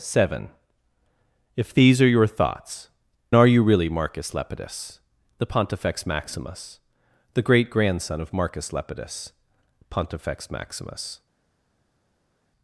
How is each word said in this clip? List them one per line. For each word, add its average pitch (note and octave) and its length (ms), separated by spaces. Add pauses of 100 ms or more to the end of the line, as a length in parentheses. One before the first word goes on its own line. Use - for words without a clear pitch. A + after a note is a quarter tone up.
Seven, D2+ 460 (1040)
If - 200
these C3 260
are C3 60
your A#2 180
thoughts, - 640 (440)
are A#2 120
you A#2+ 160
really F#2+ 280
Marcus D#2+ 420
Lepidus - 680 (400)
the A#2 60
Pontifex G2 600
Maximus, - 760 (540)
the B2 80
great A#2+ 260
grandson F2+ 540
of E2 100
Marcus F2 380
Lepidus, - 600 (580)
Pontifex - 600
Maximus. - 720 (1400)